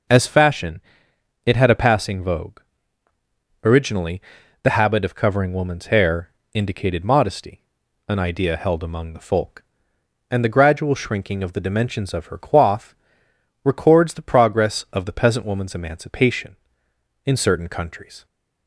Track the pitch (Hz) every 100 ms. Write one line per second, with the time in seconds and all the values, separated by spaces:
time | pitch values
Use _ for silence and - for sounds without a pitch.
0 | _ 123 - 151 151 - 82 87 _ _
1 | _ _ _ _ - 117 127 113 123 107
2 | - 95 90 82 - _ _ _ _ _
3 | _ _ _ _ _ _ 113 131 135 101
4 | 82 90 - - _ _ - - 107 107
5 | 92 - 110 98 92 92 90 87 - 110
6 | 87 85 87 _ _ 107 101 - 98 87
7 | 95 143 107 - - 87 _ _ _ _
8 | - 101 87 85 90 78 98 85 82 82
9 | 82 80 - 90 - - _ _ _ _
10 | _ _ _ 123 117 135 143 147 151 135
11 | - 104 - 98 95 98 92 104 123 -
12 | 95 85 - - - 147 117 202 - _
13 | _ _ _ _ _ _ 135 - 156 160
14 | 170 - - 127 113 101 107 - - 98
15 | 90 - 120 117 104 98 95 90 82 82
16 | - - 127 - - _ _ _ _ _
17 | _ _ - 131 - 85 85 - 85 -
18 | - - _ _ _ _